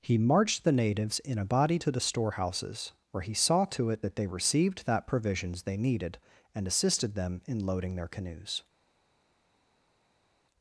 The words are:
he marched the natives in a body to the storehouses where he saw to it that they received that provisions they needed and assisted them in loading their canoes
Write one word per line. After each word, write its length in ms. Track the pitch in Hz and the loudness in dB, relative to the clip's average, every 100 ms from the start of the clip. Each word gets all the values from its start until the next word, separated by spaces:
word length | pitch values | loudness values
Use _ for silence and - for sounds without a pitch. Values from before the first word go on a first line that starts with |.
he 160 | - 117 | 4 4
marched 460 | 113 170 214 - | 6 4 4 2
the 80 | 175 | 2
natives 480 | 131 110 104 107 - | 4 2 2 -2 -4
in 180 | - 113 | -4 -4
a 80 | |
body 320 | 98 123 151 170 | 2 2 4 2
to 140 | 151 | 0
the 80 | 127 | 0
storehouses 920 | - - 110 101 90 92 90 104 - _ _ | -2 0 -2 0 -2 -2 -8 -8 -12 _ _
where 100 | - | -8
he 120 | 90 | -4
saw 320 | 107 - 170 | 0 4 4
to 240 | 196 - 117 | 2 0 0
it 140 | 110 | 0
that 140 | 98 | -2
they 120 | - 101 | -2 -2
received 580 | 90 - 147 185 190 | 0 0 4 2 0
that 240 | - 110 - | 0 0 0
provisions 560 | 127 107 92 90 87 | 0 0 -2 -4 -6
they 140 | 101 98 | -4 -2
needed 400 | 127 113 87 - _ - _ | 0 0 -4 -8 _ -20 _
and 140 | 110 92 | -6 -2
assisted 480 | - 190 - 113 | 0 0 0 -2
them 260 | 104 90 90 | -2 -2 -4
in 200 | - 117 | -4 -4
loading 300 | 95 92 92 | 0 -2 -2
their 120 | 90 85 | -4 -6
canoes 560 | - 90 78 101 - _ _ _ _ _ _ _ _ _ _ _ _ _ _ _ _ _ _ _ _ | -8 -8 -10 -8 -10 _ _ _ _ _ _ _ _ _ _ _ _ _ _ _ _ _ _ _ _